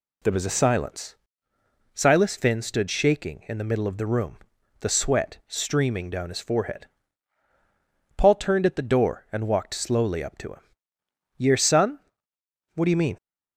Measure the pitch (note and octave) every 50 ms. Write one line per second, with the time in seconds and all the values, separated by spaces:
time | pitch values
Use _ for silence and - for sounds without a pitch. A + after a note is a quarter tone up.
0 | _ _ _ _ _ A2 F#2+ F#2+ F2+ F#2+ - - C3 B2 B2 G2 C#2+ - _ -
1 | - - - _ _ _ _ _ _ _ _ _ _ _ _ _ _ _ _ -
2 | - C#3 D3 E3+ G3+ G3+ - - - B2 A2+ A2+ A2+ - - A#2+ G#2 F#2 - -
3 | - D3 D3+ - - E2+ D2 - - - A2+ G#2+ G#2+ A2 A2+ G#2+ G#2+ G2+ F#2+ G2+
4 | A2 G#2+ A#2 A#2+ G2+ D2 - - - _ _ _ _ _ _ _ - - - -
5 | - - C3+ A2 - - - - _ _ - - - - - D3 C#3 B2+ A2+ F#2
6 | F2+ F2+ F2+ F#2 F2 E2+ F2 - - - A#2 A#2 G2 - - - - _ _ _
7 | _ _ _ _ _ _ _ _ _ _ _ _ _ _ _ _ _ _ _ _
8 | _ _ _ - - G3 G#3 G3+ - - F#3+ F#3+ F#3 F#3 - - C#3 A2+ C3 B2+
9 | A#2 F2 - - _ _ - A2 A2 G#2+ A2 F#2+ - - - - - - A#2+ A#2
10 | A#2 G#2 F2 E2 C#2+ C2+ _ - - - - - _ _ _ _ _ _ _ _
11 | _ _ _ _ _ _ _ - B2+ C3+ C3+ - - - D#3 D3+ F#3 A#3+ D4 C#4+
12 | _ _ _ _ _ _ _ _ _ _ _ _ _ _ _ D#3+ E3+ F3 E3+ E3+
13 | E3 C3 F2 - _ _ _ _ _ _ _